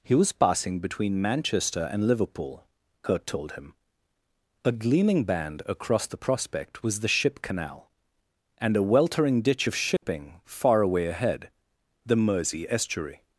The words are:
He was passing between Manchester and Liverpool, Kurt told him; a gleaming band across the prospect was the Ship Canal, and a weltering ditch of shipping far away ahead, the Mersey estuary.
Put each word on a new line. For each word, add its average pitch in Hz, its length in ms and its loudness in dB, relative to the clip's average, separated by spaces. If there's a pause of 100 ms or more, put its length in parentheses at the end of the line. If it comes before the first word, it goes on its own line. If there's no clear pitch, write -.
He 123 120 4
was 190 160 4
passing 92 480 0
between 98 420 -2
Manchester 101 680 -2
and 104 160 0
Liverpool, 95 580 -2 (380)
Kurt - 240 -2
told - 240 -6
him; 71 240 -14 (920)
a 127 60 4
gleaming 139 540 2
band 80 420 -4
across - 400 -2
the - 100 -10
prospect - 640 -4
was 104 200 -2
the 110 60 -2
Ship - 320 0
Canal, 82 520 -8 (680)
and 110 180 0
a 104 60 4
weltering 131 600 4
ditch 131 260 0
of 113 80 -2
shipping 80 680 -4
far 117 340 2
away 90 280 2
ahead, 85 440 -4 (540)
the 117 100 2
Mersey 92 540 0
estuary. 82 540 -4 (160)